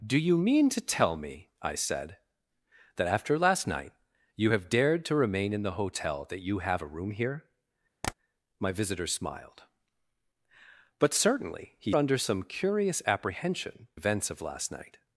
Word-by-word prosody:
"Do 130 Hz, +6 st, +3 dB
you 170 Hz, +4 st, +5 dB
mean 270 Hz, -, +6 dB
to 250 Hz, -2 st, -1 dB
tell 80 Hz, -, +2 dB
me," 75 Hz, -1 st, -12 dB
I -, -, -3 dB
said, -, -, -2 dB, 0.8 s
"that, -, -, 0 dB
after 145 Hz, -, +2 dB
last 185 Hz, +3 st, +4 dB
night, 70 Hz, 0 st, -4 dB, 0.4 s
you 110 Hz, +1 st, +3 dB
have 100 Hz, -5 st, +1 dB
dared 150 Hz, +8 st, +4 dB
to 150 Hz, -, 0 dB
remain 100 Hz, -7 st, +2 dB
in 105 Hz, 0 st, -2 dB
the 100 Hz, -2 st, -2 dB
hotel 90 Hz, -8 st, -4 dB
that -, -, -7 dB
you 95 Hz, +2 st, -3 dB
have 90 Hz, -1 st, -1 dB
a 80 Hz, -, -8 dB
room 85 Hz, +7 st, -7 dB
here?" 125 Hz, +8 st, -4 dB, 1.1 s
My 95 Hz, -, -1 dB
visitor 95 Hz, -3 st, -3 dB
smiled. -, -, -5 dB, 1.4 s
"But 145 Hz, 0 st, +4 dB
certainly," 280 Hz, -, +1 dB
he -, -, -1 dB
under 145 Hz, -3 st, +4 dB
some 100 Hz, -6 st, 0 dB
curious 195 Hz, -, 0 dB
apprehension 175 Hz, -9 st, -2 dB
events 105 Hz, -1 st, 0 dB
of -, -, -10 dB
last -, -, -4 dB
night. -, -, -14 dB
115 Hz, 160 wpm, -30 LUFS, -, 1.4 s, mean